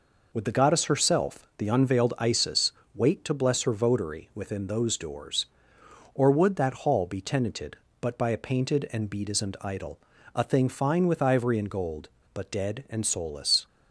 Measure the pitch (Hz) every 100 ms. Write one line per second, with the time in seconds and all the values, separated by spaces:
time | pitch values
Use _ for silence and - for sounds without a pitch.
0 | _ _ _ 117 104 110 139 160 - 143
1 | - 165 71 - _ - 104 123 127 123
2 | 120 - 117 117 - - - _ _ 101
3 | 123 202 - 147 127 123 - 104 117 120
4 | 82 78 - 107 95 101 95 110 117 -
5 | 80 71 - - - _ _ _ - -
6 | - - 135 143 196 185 131 - 151 120
7 | 87 98 - 139 113 - 73 - _ _
8 | 120 - 117 110 - 127 127 147 - 113
9 | 104 101 101 101 101 95 98 98 76 -
10 | _ _ - - - 139 127 - 139 170
11 | 180 160 135 131 123 113 101 98 85 78
12 | - _ _ - - 104 98 107 - 110
13 | 107 98 80 73 - - - _ _